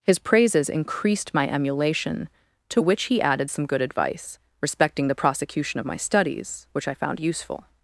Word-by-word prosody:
His 190 Hz, -3 st, +5 dB
praises 220 Hz, -10 st, +4 dB
increased 195 Hz, +6 st, -1 dB
my 145 Hz, -3 st, +3 dB
emulation, 145 Hz, +2 st, -1 dB, 0.4 s
to 235 Hz, -, +3 dB
which 195 Hz, +2 st, +3 dB
he 245 Hz, -4 st, +1 dB
added 135 Hz, +1 st, +1 dB
some 150 Hz, 0 st, -3 dB
good 135 Hz, -2 st, -1 dB
advice 130 Hz, -, -3 dB, 0.2 s
respecting 145 Hz, 0 st, +1 dB
the 140 Hz, -, +1 dB
prosecution 145 Hz, +2 st, -1 dB
of -, -, -6 dB
my -, -, -5 dB
studies, 60 Hz, 0 st, -1 dB
which -, -, -4 dB
I -, -, -2 dB
found -, -, -4 dB
useful. 160 Hz, +1 st, -4 dB
150 Hz, 170 wpm, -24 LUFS, 140-180 Hz, 0.4 s, His